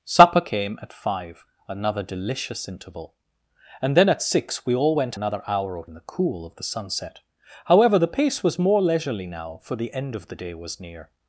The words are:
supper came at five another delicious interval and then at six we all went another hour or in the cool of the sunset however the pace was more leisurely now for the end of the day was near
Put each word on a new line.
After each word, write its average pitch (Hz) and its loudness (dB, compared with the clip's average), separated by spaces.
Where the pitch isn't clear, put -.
supper 175 8
came 104 -6
at - -16
five 90 -6
another 101 -4
delicious 98 -6
interval 90 -12
and 139 2
then 196 6
at 156 2
six - -2
we 123 2
all 151 2
went 135 -2
another 101 -4
hour 98 -2
or 82 -10
in - -18
the 82 -16
cool 110 -4
of 82 -14
the - -14
sunset - -8
however 208 6
the 165 4
pace - -2
was 175 2
more 196 4
leisurely 143 0
now 82 -10
for - -6
the 113 -6
end 131 -6
of 95 -10
the - -10
day 87 -8
was 85 -12
near 82 -14